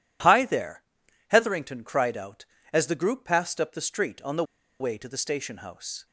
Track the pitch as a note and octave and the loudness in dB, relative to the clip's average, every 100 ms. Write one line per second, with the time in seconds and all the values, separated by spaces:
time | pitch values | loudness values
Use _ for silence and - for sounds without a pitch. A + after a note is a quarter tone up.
0 | _ _ E3 A3 B3+ C3 E2+ E2+ _ _ | _ _ 6 6 4 -2 -4 -14 _ _
1 | _ _ _ A3 A3+ F#3 C3+ B2+ A2 C#3+ | _ _ _ 4 6 -4 -6 -12 -2 0
2 | B2 A2 G2 G2+ - _ _ D#3+ D3+ D#3 | 0 -2 -10 -14 -20 _ _ 0 0 0
3 | F#3 C4 - F3 F3 - D#3 - - - | 0 -2 2 0 2 -4 -4 -4 -8 -4
4 | D#3+ - C3+ D#3 E3 _ _ _ C3 G#2+ | -4 -4 -6 -4 -4 _ _ _ -6 -6
5 | A#2+ C3 - D3 - G#2 F#2+ F2 - - | -10 -8 -6 -6 -6 -12 -14 -14 -14 -14
6 | - | -14